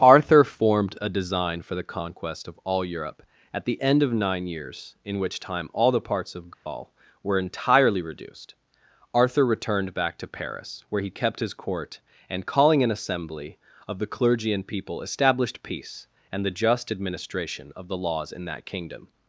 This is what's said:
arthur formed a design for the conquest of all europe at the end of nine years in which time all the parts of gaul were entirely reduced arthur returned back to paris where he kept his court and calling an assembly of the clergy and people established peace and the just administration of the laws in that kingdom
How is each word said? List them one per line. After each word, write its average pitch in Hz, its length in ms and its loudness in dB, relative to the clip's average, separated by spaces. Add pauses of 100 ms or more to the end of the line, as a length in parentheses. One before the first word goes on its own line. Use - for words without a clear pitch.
arthur 147 420 10
formed 107 560 2
a 104 100 -4
design 90 520 -2
for 92 140 -8
the 90 80 -6
conquest 82 640 -8
of 87 160 -16
all 95 200 0
europe 82 400 -8 (300)
at - 120 -6
the 120 160 -2
end 143 200 4
of 131 120 2
nine 92 340 0
years 78 560 -10
in 101 160 -4
which 95 220 -4
time 87 320 -6
all 120 180 4
the 123 160 -2
parts 95 280 -4
of 87 140 -14
gaul 65 400 -12 (320)
were 98 160 0
entirely 107 640 2
reduced - 520 -12 (600)
arthur 127 320 4
returned 104 480 0
back 85 260 -4
to - 180 -12
paris - 500 -10
where 104 140 -2
he 98 80 -4
kept 117 320 -2
his 107 120 -2
court - 460 -6 (320)
and 92 160 -6
calling 147 380 4
an 113 80 2
assembly 80 680 -6 (300)
of 98 100 -6
the 104 80 -2
clergy 117 480 0
and 98 100 -2
people 92 380 -8
established 127 640 0
peace - 420 -12 (260)
and 101 140 -4
the 95 60 0
just 110 400 0
administration 90 840 -6
of 92 120 -14
the 92 100 -4
laws 80 340 -4
in 87 140 -10
that 80 200 -8
kingdom 78 420 -10 (200)